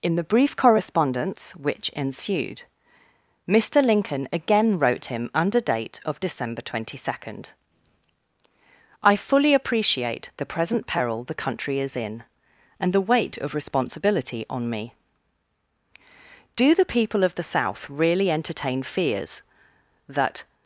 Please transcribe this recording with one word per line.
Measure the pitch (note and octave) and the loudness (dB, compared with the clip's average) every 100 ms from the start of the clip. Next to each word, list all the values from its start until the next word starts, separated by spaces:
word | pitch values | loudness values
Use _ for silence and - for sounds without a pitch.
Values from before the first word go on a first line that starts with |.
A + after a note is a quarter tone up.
In | F3+ | 0
the | E3+ | -2
brief | E3 A3+ C#4 | 2 4 4
correspondence | - B3+ A3 - E3 C#3+ B2 F3 - - | 6 6 6 2 0 0 0 -4 -6 -8
which | E3+ C#3 - - | -4 -6 -4 -8
ensued, | - C3+ C3 - F3+ G#2+ - - _ _ _ _ _ _ _ | -4 -4 -4 -2 -2 -4 -10 -18 _ _ _ _ _ _ _
Mister | - G#3+ - D4 | 2 2 4 4
Lincoln | C4 G#3 G3 C3+ C#3 | 4 2 0 -6 -4
again | E3+ - G#3 A3 F#3 | -6 2 4 4 4
wrote | C3 B2 - | 2 0 -4
him | A#2 A#2 | -6 -2
under | D#3 F3+ A#3+ | 0 2 0
date | A3+ A2+ A2+ - | 0 -2 -4 -8
of | - C#3+ | -8 -4
December | F#3 - A#2 A2+ | -4 -4 -4 -6
twenty | - A#2 A2+ C#3 | -6 -8 -6 -6
second: | - A#2+ A2 G#2 - _ _ _ _ _ _ _ _ _ _ _ _ _ _ _ | -6 -6 -12 -14 -16 _ _ _ _ _ _ _ _ _ _ _ _ _ _ _
"I | G3+ | 4
fully | G3+ - C#4 D4 | 4 4 4 6
appreciate | C#4 - A#3 G#3 - A#2+ A2+ - - | 4 2 0 0 0 -2 -6 -12 -10
the | |
present | C#3 E3 E3+ A3+ - | -8 -2 0 -2 -2
peril | - A#2+ A2+ | -2 -2 -4
the | B2 D#3+ | -6 -6
country | - A2+ - C#3 | -4 -4 -4 -4
is | C3+ | -4
in, | B2+ A2 A2+ - _ _ _ _ _ | -4 -6 -10 -16 _ _ _ _ _
and | F3+ | 0
the | G3 F#3+ | 2 2
weight | A#3+ - - | 0 0 -6
of | D3 | -6
responsibility | D3+ - C#3 B2 D#3 G3+ G3 - A#2 A2 | -4 -2 -2 -2 0 0 0 -2 -8 -6
on | B2+ A#2 | -6 -4
me. | A2+ A2+ _ _ _ _ _ _ _ _ _ _ _ _ - - - _ | -4 -8 _ _ _ _ _ _ _ _ _ _ _ _ -20 -20 -20 _
Do | - C4 | 2 4
the | E4 | 6
people | F#4 A#3+ A3 G#3 | 4 2 0 2
of | F#3 | 0
the | - E3 | 0 -2
South | D#3+ A2+ G#2 - | 0 -2 -6 -12
really | C#3 E3 F3 G3 | 0 2 2 2
entertain | D#3 D#3+ D#3 C#3 C3 | 0 -2 -4 -2 -4
fears | C3 - D#3+ G2+ - - _ _ _ _ _ _ - | -4 -2 0 -2 -4 -8 _ _ _ _ _ _ -6
that | C#3+ C3 - - _ | -2 -2 -2 -14 _